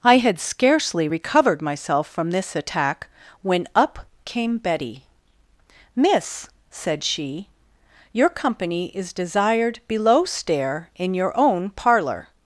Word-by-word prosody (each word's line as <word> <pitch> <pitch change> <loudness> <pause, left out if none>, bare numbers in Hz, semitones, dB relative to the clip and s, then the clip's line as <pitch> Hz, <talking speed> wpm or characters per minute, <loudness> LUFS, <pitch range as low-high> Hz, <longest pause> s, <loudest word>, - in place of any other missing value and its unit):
I 245 +1 +9
had 230 -9 +2
scarcely 255 - +2
recovered 165 - +2
myself 145 0 -2
from 170 0 -4
this 185 0 -3
attack, 145 -1 -2 0.3
when 180 -2 0
up 235 +8 +2 0.2
came 235 -1 -2
Betty 145 - -4 0.9
Miss, 325 +10 +1 0.2
said 155 -3 -5
she, 155 +5 -3 0.7
your 270 +9 +4
company 180 - -3
is 190 -2 -7
desired 220 +6 0
below 225 +8 +4
stair 155 - -3
in 185 +1 -3
your 185 +1 -1
own 205 -9 +3
parlour. 235 +3 +1
185 Hz, 120 wpm, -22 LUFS, 160-235 Hz, 0.9 s, I